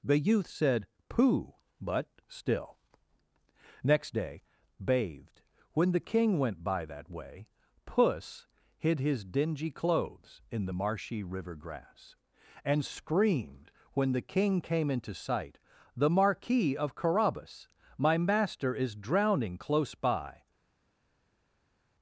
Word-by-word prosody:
The 145 +1 +4
youth 205 +3 +3
said 125 -8 +1 0.2
"Pooh!" 250 0 +3 0.3
but - - -2 0.2
still, - - -3 1.0
next 150 0 +3
day, - - -4 0.4
Bathed, 100 - -1 0.3
when 170 +4 +4
the 175 - +3
king 225 -3 +2
went 110 -11 -1
by 95 -3 -1
that 75 0 -13
way. 85 -3 -12 0.4
Puss - - +1 0.3
hid 160 -1 +1
his 135 -5 0
dingy 150 - -1
clothes 165 +2 -2
In 110 -4 -3
the 95 - -5
marshy 105 +3 -3
river 90 -2 -8
grass. 75 - -14 0.5
And 145 0 +1
screamed, 135 - 0 0.2
when 135 -1 +2
the 125 - +1
king 195 +2 +1
came 160 -2 0
into 120 -6 -3
sight, - - -4 0.4
"The 145 +4 +4
Marquis 195 - +3
of 145 -2 -3
Carabas 195 +5 0 0.3
My 155 +4 +4
master 175 -8 +1
is 130 -5 -2
drowning 120 - +1
close 150 0 0
by! - - -2
145 Hz, 120 wpm, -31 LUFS, 105-175 Hz, 1.0 s, The